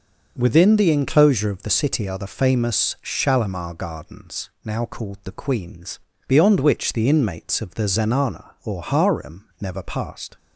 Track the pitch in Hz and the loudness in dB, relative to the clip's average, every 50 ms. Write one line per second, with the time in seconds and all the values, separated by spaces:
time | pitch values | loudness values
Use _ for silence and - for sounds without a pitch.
0 | _ _ _ _ _ _ _ 143 120 120 113 160 180 202 220 208 208 175 151 143 | _ _ _ _ _ _ _ 0 0 4 6 6 6 8 6 4 4 4 4 2
1 | 143 - - 151 147 151 131 113 107 104 98 - - 107 - - - 143 - - | 0 2 6 6 6 6 6 2 -2 -4 -4 -4 -4 -4 -2 -2 -2 -2 -2 -4
2 | 107 95 95 98 101 95 - - 135 131 131 123 120 120 113 - - - - _ | -4 -4 -6 -6 -8 -10 -4 0 0 2 2 2 0 0 -2 -2 -4 -4 -6 _
3 | _ - - - - 143 131 127 110 101 92 90 85 85 85 82 98 85 82 80 | _ -10 -6 -4 0 0 2 0 0 -2 -4 -6 -6 -8 -8 -8 -8 -8 -8 -10
4 | 78 _ 87 - 90 90 - - - _ _ _ _ 113 107 113 120 - - - | -12 _ -16 -18 -16 -14 -12 -12 -12 _ _ _ _ -6 -4 -4 -4 -6 -6 -8
5 | 117 98 98 - _ 95 - - - - 131 107 87 85 82 82 90 - - - | -8 -8 -8 -10 _ -14 -14 -8 -4 -2 -2 -2 -4 -8 -14 -14 -14 -14 -16 -16
6 | _ _ _ _ _ - 131 143 170 214 208 156 131 151 120 - - - - 117 | _ _ _ _ _ 2 4 4 6 6 4 4 4 2 2 2 -2 -4 -2 0
7 | 110 131 151 156 127 98 82 82 _ - - - 110 87 - - 107 101 95 107 | 2 2 4 2 2 0 -2 -6 _ -8 -6 -6 -6 -8 -4 -4 -2 -2 0 0
8 | 107 110 120 135 143 120 87 - - - - _ _ 113 101 87 85 - 139 147 | 0 0 0 0 0 -2 -4 -8 -16 -20 -20 _ _ -6 -6 -6 -4 -2 0 2
9 | 175 208 156 87 - 69 80 95 - _ _ _ 104 95 82 95 - - - 135 | 2 2 0 -2 -4 -10 -14 -16 -18 _ _ _ -8 -6 -6 -6 -8 -6 -6 -6
10 | 107 - - - - - - _ _ _ _ | -6 -6 -10 -14 -16 -16 -16 _ _ _ _